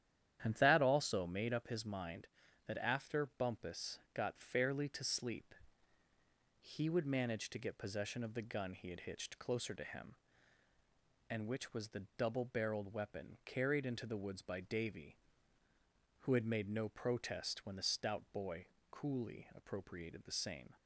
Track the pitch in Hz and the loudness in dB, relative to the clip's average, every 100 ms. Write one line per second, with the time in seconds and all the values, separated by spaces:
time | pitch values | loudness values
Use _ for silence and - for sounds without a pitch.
0 | _ _ _ _ 117 113 139 160 131 143 | _ _ _ _ -2 6 8 10 8 6
1 | - 101 85 95 117 120 - 113 107 98 | 4 0 2 0 0 0 -2 -4 -2 -4
2 | 85 82 - _ - - - 113 110 135 | -4 -6 -10 _ -20 -16 -6 0 2 0
3 | - 151 143 _ 123 110 85 85 - - | 0 0 0 _ 0 0 -6 -6 -8 -10
4 | _ - 104 - - 123 131 139 147 - | _ -2 -2 -2 -2 2 4 2 -2 -2
5 | 131 - 123 104 - - - _ _ _ | -2 0 -2 -4 -8 -20 -20 _ _ _
6 | _ _ _ _ _ _ - - 156 175 | _ _ _ _ _ _ -12 0 2 2
7 | 143 135 123 107 - 110 110 - 104 101 | 2 2 2 0 -4 -4 -4 -4 -4 -2
8 | 104 123 117 113 110 107 92 92 90 87 | -2 -2 -2 -4 -2 -2 -2 -4 -8 -6
9 | - - - - - 123 - 92 - - | -8 -6 -8 -6 0 0 0 -4 -6 -8
10 | - - _ _ - _ _ _ _ _ | -10 -16 _ _ -20 _ _ _ _ _
11 | _ _ _ 117 107 131 - 117 107 - | _ _ _ -4 -2 -2 -2 -6 -4 -6
12 | 98 - 117 123 123 117 110 107 101 104 | -8 0 2 2 0 2 2 2 -2 -2
13 | 104 80 - 87 - 131 135 147 131 117 | -2 -4 -10 -14 -4 0 4 4 2 -2
14 | 113 107 98 95 - 92 92 110 113 90 | -2 -2 -2 -4 -4 -6 0 0 0 -4
15 | 73 - _ _ _ _ _ _ _ _ | -14 -18 _ _ _ _ _ _ _ _
16 | _ _ - 127 110 110 101 107 107 - | _ _ 4 4 6 2 2 0 -2 -2
17 | 123 123 - 87 - - - 95 - - | 0 0 0 -4 -4 -6 -6 -4 -2 0
18 | 110 107 - 104 95 85 90 _ _ - | 0 -2 -4 -4 -2 -4 -8 _ _ -6
19 | 147 131 107 - - - - 101 - 90 | -2 0 -2 -6 -14 -18 -6 -6 -6 -8
20 | 82 78 - - - 76 62 - | -8 -10 -6 -4 -4 -6 -10 -18